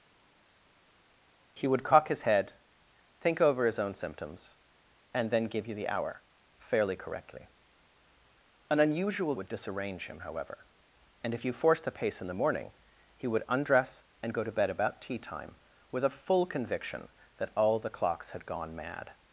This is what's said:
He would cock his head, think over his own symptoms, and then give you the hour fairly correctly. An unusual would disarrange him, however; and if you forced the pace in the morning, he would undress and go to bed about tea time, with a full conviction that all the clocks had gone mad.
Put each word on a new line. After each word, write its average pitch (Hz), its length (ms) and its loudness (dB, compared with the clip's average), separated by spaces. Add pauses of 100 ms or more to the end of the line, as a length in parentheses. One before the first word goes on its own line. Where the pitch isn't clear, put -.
(1600)
He - 80 -2
would 131 160 4
cock 151 260 8
his 147 140 -2
head, 101 320 4 (640)
think 170 220 2
over 127 240 6
his 110 140 2
own 101 160 -2
symptoms, - 580 -10 (580)
and 117 200 0
then 113 140 2
give 107 200 -4
you 113 80 -8
the 104 160 -4
hour 90 320 -2 (380)
fairly 101 360 2
correctly. - 520 -10 (1200)
An 151 100 4
unusual 160 540 2
would 95 140 -6
disarrange 98 600 -6
him, 82 120 -14
however; 80 460 -8 (580)
and 117 100 -2
if 117 120 -6
you 123 80 -2
forced 160 320 4
the 131 100 -4
pace - 240 -2
in 92 80 -6
the 90 120 -6
morning, 85 320 -2 (440)
he - 100 -8
would 110 220 0
undress 131 560 2 (180)
and 113 120 -4
go 113 100 -2
to 110 80 -4
bed 101 180 2
about 101 300 -2
tea 123 180 -8
time, - 380 -12 (340)
with 127 140 -2
a 135 60 2
full 180 340 0
conviction 107 640 -4 (300)
that 104 180 -4
all 110 240 4
the 113 80 -6
clocks 87 440 -2
had 87 120 -10
gone 82 320 -6
mad. 85 360 -10 (200)